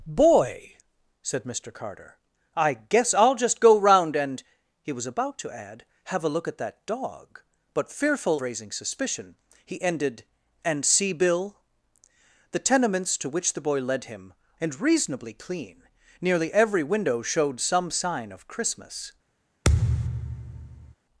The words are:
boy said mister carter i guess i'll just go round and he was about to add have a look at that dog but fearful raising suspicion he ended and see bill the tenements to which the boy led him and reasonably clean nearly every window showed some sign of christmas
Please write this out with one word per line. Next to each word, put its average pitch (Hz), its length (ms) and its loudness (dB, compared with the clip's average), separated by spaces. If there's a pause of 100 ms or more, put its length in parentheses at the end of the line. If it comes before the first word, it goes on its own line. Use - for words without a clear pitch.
boy 156 720 4 (440)
said - 240 -6
mister 120 260 -10
carter 98 460 -14 (380)
i 156 180 2
guess 214 400 2
i'll 233 220 6
just 226 240 -2
go 220 180 10
round 190 380 6
and 139 260 -2 (400)
he 151 100 -8
was 120 140 -6
about 240 340 -6
to - 120 -10
add 110 320 -14 (220)
have 185 180 -4
a 160 60 0
look 160 180 -2
at 147 100 -8
that 110 280 -8
dog 196 560 -8 (320)
but - 180 -4
fearful 190 500 0
raising 113 300 -8
suspicion - 640 -8 (300)
he 185 180 -8
ended 147 420 -2 (380)
and 147 220 -2
see 196 280 2
bill 180 460 0 (920)
the - 80 -2
tenements 214 560 2
to 143 120 -6
which 165 260 -2
the 127 60 -6
boy 143 200 0
led 127 240 -4
him 95 300 -16 (260)
and 151 180 -4
reasonably 160 540 0
clean 123 560 -12 (320)
nearly 170 320 0
every 202 300 4
window 143 400 0
showed 143 360 0
some 180 300 0
sign 139 420 -6
of 95 160 -18
christmas - 680 -8 (2000)